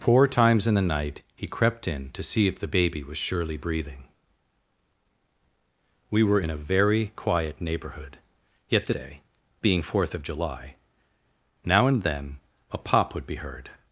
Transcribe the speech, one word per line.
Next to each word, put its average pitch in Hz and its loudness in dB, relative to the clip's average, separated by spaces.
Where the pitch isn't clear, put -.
Four 127 6
times 117 4
in 113 2
the 101 4
night 76 -2
he - -8
crept 113 -2
in 67 -6
to 98 -8
see 104 2
if 90 -2
the 78 -8
baby 85 0
was 73 -10
surely 85 -4
breathing. 73 -6
We 107 4
were 101 4
in 85 0
a 76 -6
very 104 2
quiet 82 -2
neighborhood, 76 -6
yet 107 2
the - -2
day, 67 -6
being 92 4
Fourth 90 -2
of 73 -8
July, 73 -8
now 98 6
and 135 2
then 71 -4
a 98 -8
pop - 0
would 85 -6
be 76 -8
heard. 69 -12